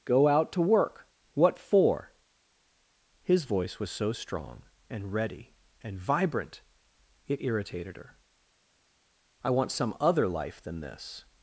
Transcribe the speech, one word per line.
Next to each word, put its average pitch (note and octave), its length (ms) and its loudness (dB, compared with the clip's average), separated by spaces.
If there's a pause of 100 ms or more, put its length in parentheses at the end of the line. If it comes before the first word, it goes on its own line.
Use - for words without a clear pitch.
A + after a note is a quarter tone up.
"Go C3 220 6
out D3 260 2
to F3+ 80 0
work, F#3+ 460 2 (260)
what E3 260 4
for?" D#3 540 2 (1080)
His F3 240 2
voice F#2 340 -2
was G2 120 -6
so G#2+ 200 -2
strong, D2 520 -8 (260)
and G2+ 240 -8
ready, G#2+ 440 -6 (240)
and G2 180 -10
vibrant. C3+ 640 -2 (680)
It C#3 160 -4
irritated G2 540 -4
her. - 200 -18 (1200)
"I B2+ 80 -2
want B2+ 220 0
some A#2 280 -4
other D3+ 280 2
life D#2+ 340 -6
than E2 180 -10
this." - 440 -14 (180)